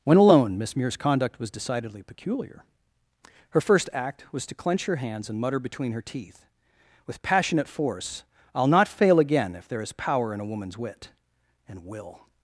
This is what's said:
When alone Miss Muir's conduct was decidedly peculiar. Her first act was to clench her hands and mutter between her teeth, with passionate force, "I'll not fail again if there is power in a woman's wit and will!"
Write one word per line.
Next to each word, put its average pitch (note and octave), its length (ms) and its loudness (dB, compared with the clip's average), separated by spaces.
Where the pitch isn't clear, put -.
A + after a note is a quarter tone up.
When D#3 140 8
alone D3 400 8
Miss A2 180 -6
Muir's B2+ 220 -2
conduct C3 420 -2
was A2+ 120 -8
decidedly A2+ 500 -8
peculiar. - 640 -10
Her D#3+ 100 4
first F#3+ 320 4
act C3+ 380 -8
was C3+ 140 -8
to - 80 -12
clench - 320 -4
her F#3 100 -2
hands A2 320 -6
and A2 120 -6
mutter C3 200 -2
between B2+ 320 -6
her A2+ 100 -6
teeth, - 440 -14
with - 160 -12
passionate F3+ 460 0
force, A2 560 -6
"I'll B2+ 140 2
not F3+ 200 6
fail F#3 320 4
again C3+ 360 0
if F2+ 120 -16
there A2+ 140 -6
is G#2+ 100 -10
power B2 420 -2
in G#2 60 -6
a G#2 60 -6
woman's G2+ 320 -8
wit A2+ 320 -12
and F#2 160 -16
will!" F#2+ 440 -14